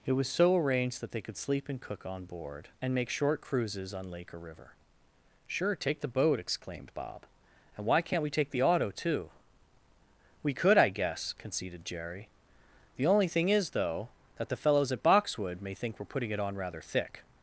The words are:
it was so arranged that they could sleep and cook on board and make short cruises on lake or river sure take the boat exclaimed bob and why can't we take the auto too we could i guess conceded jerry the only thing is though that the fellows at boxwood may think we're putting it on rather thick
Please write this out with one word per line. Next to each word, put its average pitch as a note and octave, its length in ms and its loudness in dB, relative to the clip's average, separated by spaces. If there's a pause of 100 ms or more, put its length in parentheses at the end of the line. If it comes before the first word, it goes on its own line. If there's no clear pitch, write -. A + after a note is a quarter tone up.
it C3+ 100 0
was C3 140 2
so F3+ 280 6
arranged B2+ 460 2
that A2+ 100 -8
they A2+ 100 -4
could - 160 -10
sleep C#3 320 -2
and C3+ 100 -4
cook - 260 -10
on F#2+ 200 -6
board D#2+ 440 -10 (120)
and C3 140 0
make B2 140 0
short D3 320 0
cruises G2 520 -2
on F#2+ 180 -8
lake F2 220 -10
or F2 60 -10
river D#2+ 380 -14 (680)
sure F#3+ 300 -2
take - 240 -2
the B2+ 160 -6
boat C#3 240 4
exclaimed - 560 -8
bob A#1+ 320 -8 (480)
and G#2+ 100 -6
why C3+ 160 4
can't E3+ 220 -2
we D3+ 80 -2
take D3 200 0
the B2 120 2
auto C#3+ 280 4
too A#2 400 -2 (1080)
we C#3+ 120 0
could F#3+ 240 6
i D3 100 8
guess F#2 460 -2
conceded F2 500 -8
jerry F2 460 -8 (640)
the E3 120 0
only G3 200 6
thing E3 220 2
is G#3 220 2
though F#2 400 -2 (260)
that A2+ 100 -4
the C3 80 -2
fellows C#3+ 380 4
at A#2 100 -4
boxwood A2 580 2
may G2 140 -6
think A2 240 -6
we're G#2 60 -6
putting A#2+ 260 -4
it G#2 80 -2
on G2+ 160 -2
rather F2+ 260 -6
thick - 420 -4 (200)